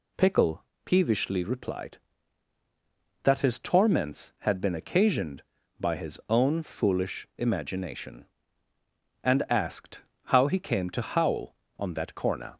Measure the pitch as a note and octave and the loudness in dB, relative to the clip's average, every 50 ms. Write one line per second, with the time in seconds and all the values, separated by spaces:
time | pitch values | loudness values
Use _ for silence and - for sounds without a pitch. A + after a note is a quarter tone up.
0 | _ _ _ - F#3 F#3+ - - F#2+ E2 D#2+ - _ _ _ _ _ - F3+ F#3+ | _ _ _ 2 2 4 6 4 4 4 0 -4 _ _ _ _ _ 2 2 2
1 | F3 B2+ A2 - - - G2+ F#2 F2 F#2+ B2 B2+ - - C#2 G1+ G1+ - - _ | 4 2 0 0 0 -2 -2 -2 -2 -4 -6 -6 -6 -8 -8 -8 -10 -12 -14 _
2 | _ _ _ _ _ _ _ _ _ _ _ _ _ _ _ _ _ _ _ _ | _ _ _ _ _ _ _ _ _ _ _ _ _ _ _ _ _ _ _ _
3 | _ _ _ _ - C#3 C3+ - - C3 A#2 - - - - F3+ G#3+ A3+ F3+ G#2+ | _ _ _ _ 2 2 2 4 2 0 0 -2 -2 2 4 4 4 4 2 2
4 | D#2 D2 D2 - - - _ _ - A2 G2+ F#2 G2 F#2+ F2 E2 - - - F3 | 0 -2 -6 -8 -10 -12 _ _ -2 -2 0 0 0 -2 -2 -4 -6 -2 0 2
5 | G#3+ A3 D#3+ A#2+ F2+ D2+ C#2 - _ _ _ _ _ _ _ _ - E2+ E2 E2 | 2 2 2 0 -4 -4 -8 -12 _ _ _ _ _ _ _ _ -2 -2 -2 -2
6 | D#2+ D#2 D#2 - _ - A2+ A#2 B2+ C#3 D#3 E3 D#3 - - - A#2+ G2+ F#2 F#2 | -4 -8 -8 -10 _ 0 2 2 4 2 0 -2 -4 -8 -4 0 2 2 2 2
7 | F#2 F#2 - - - _ _ - A#2+ A#2+ G2+ E2 D2+ - F#2+ F#2 F#2 D#2 B1 - | 0 -4 -6 -12 -12 _ _ -4 -2 0 0 -2 -2 -4 -6 -6 -6 -6 -8 -10
8 | - C2 A#1+ A#1+ A#1+ _ _ _ _ _ _ _ _ _ _ _ _ _ _ _ | -12 -14 -14 -16 -20 _ _ _ _ _ _ _ _ _ _ _ _ _ _ _
9 | _ _ _ _ - B2+ C3 C3+ - - A#2+ A2 F2 D#2+ - - - - - - | _ _ _ _ 0 2 2 2 2 2 0 0 0 -2 -6 -10 -10 -12 -20 -20
10 | _ _ _ _ _ - - B2+ C3+ D3 - F#2+ - - A#2+ G2 F2+ F2+ - B2 | _ _ _ _ _ 2 4 4 4 4 0 -4 -2 -2 -2 -2 -2 -2 -4 -6
11 | - - - E3+ E3 C3 D#2+ A1+ A#1 - _ _ _ _ _ - G2+ F#2 D#2+ D2+ | -6 -2 0 0 2 2 0 -2 -6 -10 _ _ _ _ _ -6 -6 -4 -4 -4
12 | E2 - - - - A#2 E2+ B1 A#1 G#1+ - | -6 -6 -8 -4 -2 -2 -2 -2 -6 -12 -12